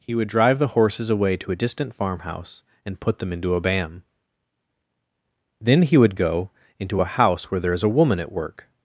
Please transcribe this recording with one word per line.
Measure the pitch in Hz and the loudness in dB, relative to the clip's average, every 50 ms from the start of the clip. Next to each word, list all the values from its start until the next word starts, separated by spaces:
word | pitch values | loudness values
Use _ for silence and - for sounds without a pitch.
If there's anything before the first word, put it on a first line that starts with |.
He | _ - 117 | _ -4 -4
would | 117 110 | -2 -2
drive | 104 110 113 113 123 135 135 | 0 2 4 4 4 4 2
the | 147 127 | 0 0
horses | - 120 110 104 - - 117 110 | 4 2 2 2 2 -4 -2 -2
away | 110 101 101 95 92 | 0 0 2 0 0
to | 90 - - | -2 -4 -6
a | 92 | -4
distant | 85 113 120 - - 147 123 - | -2 -4 -4 -4 -6 -8 -10 -6
farmhouse | _ 101 95 92 87 82 82 82 85 90 - - - _ _ _ _ _ | _ -4 -4 -4 -6 -8 -10 -10 -10 -12 -16 -20 -20 _ _ _ _ _
and | 104 95 - | -12 -10 -4
put | - 117 104 _ | -4 -4 -4 _
them | - 92 | -6 -6
into | 87 87 90 90 90 | -6 -4 -2 -2 -2
a | 90 | 0
bam. | 85 95 95 95 87 80 82 90 _ _ _ _ _ _ _ _ _ _ _ _ _ _ _ _ _ _ _ _ _ _ _ _ _ _ _ _ _ _ _ _ | 0 0 -2 -2 -4 -6 -10 -18 _ _ _ _ _ _ _ _ _ _ _ _ _ _ _ _ _ _ _ _ _ _ _ _ _ _ _ _ _ _ _ _
Then | 107 113 131 170 180 | 2 4 4 4 6
he | 135 165 | 6 6
would | 143 117 107 95 | 6 6 6 4
go | 95 92 82 82 85 92 - _ _ _ _ _ _ | 0 -2 0 0 -2 -4 -6 _ _ _ _ _ _
Into | 101 95 104 92 | -8 -4 -2 -2
a | 90 | -2
house | 87 - - 123 101 90 90 - - | -2 2 2 2 2 2 -2 -6 -6
where | - 92 | -6 -2
there | 85 90 | -2 -2
is | 87 87 104 | -2 0 -2
a | 107 | 0
woman | 110 143 165 139 98 87 | 2 2 2 2 0 -2
at | 82 - | -4 -8
work. | - 90 78 78 _ - - _ _ _ | -8 -8 -8 -8 _ -18 -20 _ _ _